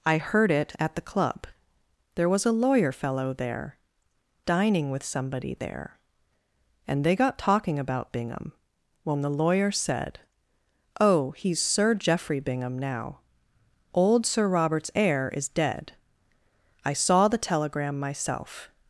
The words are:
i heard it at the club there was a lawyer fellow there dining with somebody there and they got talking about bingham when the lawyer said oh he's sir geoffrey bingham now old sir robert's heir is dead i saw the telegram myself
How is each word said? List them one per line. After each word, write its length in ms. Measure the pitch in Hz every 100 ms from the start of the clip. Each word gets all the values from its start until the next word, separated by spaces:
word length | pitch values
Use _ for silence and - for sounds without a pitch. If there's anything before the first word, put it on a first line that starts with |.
i 120 | - 160
heard 320 | - 214 214
it 220 | 147 151 -
at 160 | 156
the 120 | - -
club 380 | 202 160 - - _ _ _ _ _ _
there 140 | - 170
was 160 | 196
a 60 | 233
lawyer 400 | 226 254 269 151
fellow 420 | - 139 131 131
there 440 | 131 123 123 143 - _ _ _ _ _ _ -
dining 440 | 175 214 190 143
with 140 | 135
somebody 500 | - 139 131 135 135
there 460 | 131 - - - _ _ _ _ _ _ _ _ _ -
and 180 | 139
they 100 | 151
got 240 | 190 262 -
talking 400 | - 208 185 147
about 320 | 131 131 -
bingham 440 | 123 117 - - _ _ _ _ _
when 160 | - 147
the 100 | 143
lawyer 400 | 143 165 185 202
said 500 | - - 135 - - _ _ _ _ _ _ _ -
oh 340 | 208 175 135
he's 280 | 156 190 165
sir 340 | - - 214
geoffrey 460 | 220 - 170 - 143
bingham 380 | 131 127 123 127
now 420 | 135 123 123 135 _ _ _ _ _ _ _
old 320 | 180 190 233
sir 240 | 226 - 202
robert's 420 | 180 160 156 -
heir 340 | - 208 139 131
is 200 | - 143
dead 440 | - 147 - - - _ _ _ _ _ _ _ _
i 120 | 143
saw 340 | 143 - 185 208
the 100 | 220
telegram 640 | - 160 151 147 143 143
myself 720 | 139 139 - 131 - - - _